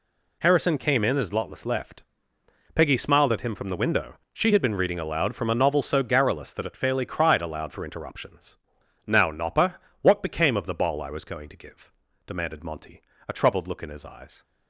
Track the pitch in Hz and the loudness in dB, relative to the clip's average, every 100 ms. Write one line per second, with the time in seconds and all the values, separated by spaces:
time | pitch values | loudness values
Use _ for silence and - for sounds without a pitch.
0 | _ _ _ _ 165 180 180 151 - 135 | _ _ _ _ 2 4 2 0 0 2
1 | 104 139 95 104 87 90 117 113 - - | 2 0 0 -2 -4 -8 -4 -4 -6 -18
2 | _ _ _ _ _ _ _ - 156 131 | _ _ _ _ _ _ _ 0 2 2
3 | - 143 139 110 120 104 98 90 131 117 | 4 4 4 2 -2 -6 -6 -2 0 0
4 | 62 - _ - 226 208 131 98 90 87 | -4 -18 _ -2 2 2 2 0 -2 -2
5 | 78 78 98 - 113 117 135 143 - 139 | -4 -2 -2 -2 -2 2 4 2 0 -2
6 | 123 127 135 78 71 - 90 - 131 131 | 2 2 2 0 -6 -8 -8 -4 -2 -2
7 | 127 - 160 107 82 78 78 - 80 85 | -4 0 2 2 0 -4 -6 -6 -8 -8
8 | 71 - - - - _ _ _ _ _ | -12 -12 -16 -18 -20 _ _ _ _ _
9 | - 107 87 78 82 - 180 - _ _ | 0 2 2 0 -2 2 0 -2 _ _
10 | - 202 180 - 165 107 87 85 87 73 | 4 4 -2 0 2 2 -2 -2 -2 -2
11 | 71 78 - 80 76 76 - - - _ | -6 -8 -8 -12 -12 -16 -20 -20 -20 _
12 | _ _ - 90 82 78 80 78 - 78 | _ _ -10 -6 -6 -6 -10 -10 -12 -20
13 | _ _ - - 135 98 85 90 78 73 | _ _ -12 2 2 2 -4 -8 -8 -12
14 | - - 62 - _ _ | -14 -18 -20 -20 _ _